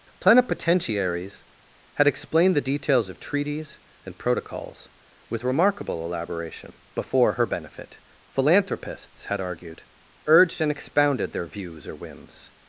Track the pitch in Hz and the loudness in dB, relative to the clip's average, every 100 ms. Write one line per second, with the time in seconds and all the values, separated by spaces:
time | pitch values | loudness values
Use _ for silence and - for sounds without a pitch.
0 | _ _ 185 247 247 - - 180 - 104 | _ _ 6 6 4 -2 2 2 2 0
1 | 92 87 95 - _ _ _ _ _ - | 0 -2 -6 -12 _ _ _ _ _ 2
2 | 143 - - 160 185 151 127 143 - 131 | 2 2 0 2 4 2 0 -2 2 2
3 | 95 87 - 143 147 147 151 - _ _ | 2 -8 -6 -4 -2 -6 -8 -16 _ _
4 | - - 123 117 - - 92 - - _ | -14 -4 0 0 -2 -8 -8 -12 -20 _
5 | _ _ _ 113 123 135 196 196 95 85 | _ _ _ -2 0 2 2 2 -4 -4
6 | 82 85 85 85 82 - - - _ - | -2 -4 -4 -4 -6 -10 -16 -18 _ -8
7 | - 135 117 113 113 92 78 - 90 - | 0 4 4 4 0 0 -6 -12 -14 -16
8 | _ _ _ - 135 185 - 117 - 82 | _ _ _ 0 4 4 2 -6 -6 -10
9 | - - - 101 92 85 85 80 - _ | -12 -16 -6 -4 -4 -6 -10 -14 -18 _
10 | _ _ - 160 180 - 156 143 - - | _ _ 4 6 4 2 -2 -2 -2 2
11 | 147 127 90 95 85 101 90 80 87 78 | 2 2 -2 -4 -4 -6 -8 -10 -12 -10
12 | 85 71 71 - - _ | -10 -12 -16 -18 -18 _